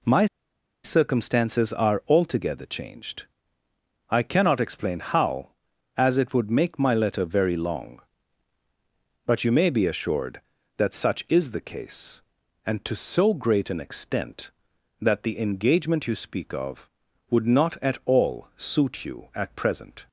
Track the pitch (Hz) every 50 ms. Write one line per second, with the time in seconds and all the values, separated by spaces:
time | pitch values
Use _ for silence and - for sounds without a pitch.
0 | _ 117 123 165 214 208 _ _ _ _ _ _ _ _ _ _ - - - 165
1 | 147 - 135 120 - - - 120 117 113 - 123 113 110 - - 120 107 107 101
2 | _ - 147 170 175 - - 107 - 80 73 76 69 _ - - - 52 98 -
3 | - - - - - _ _ _ _ _ _ _ _ _ _ _ _ _ _ _
4 | _ _ 113 120 120 - - 180 196 180 139 120 117 - - - - 95 90 85
5 | - - - 165 135 82 65 67 67 _ _ _ _ _ _ _ _ _ _ -
6 | 127 131 127 135 131 - - 123 110 104 113 135 170 175 - - 139 131 120 113
7 | 110 101 - 104 92 82 92 101 95 92 87 82 82 85 82 67 57 55 60 -
8 | _ _ _ _ _ _ _ _ _ _ _ _ _ _ _ _ _ _ _ _
9 | _ _ _ _ _ - 120 - - 120 117 147 185 180 135 117 95 85 78 -
10 | - 92 78 71 65 64 - - _ _ _ _ _ _ _ - 104 98 - -
11 | - 113 101 - - _ 156 175 165 127 104 82 _ - - - 60 - - -
12 | - - - - _ _ _ _ _ _ _ _ _ 113 107 104 _ - 113 -
13 | - - - 175 190 220 202 143 - 120 107 101 95 - 92 82 71 _ - -
14 | - _ - 113 69 58 58 - - - _ _ _ _ _ _ _ _ _ _
15 | 107 110 104 - - 117 107 92 113 104 101 95 101 120 156 175 151 156 165 156
16 | - - 113 - - _ - 92 82 _ - 69 67 67 - - - _ _ _
17 | _ _ _ _ _ _ 120 117 110 117 120 135 160 165 - - - 135 - -
18 | _ - 131 127 98 73 64 58 - _ _ - - - - 151 143 127 - -
19 | - 71 64 58 - - - 104 98 - _ - - 110 87 - 53 50 _ -
20 | - _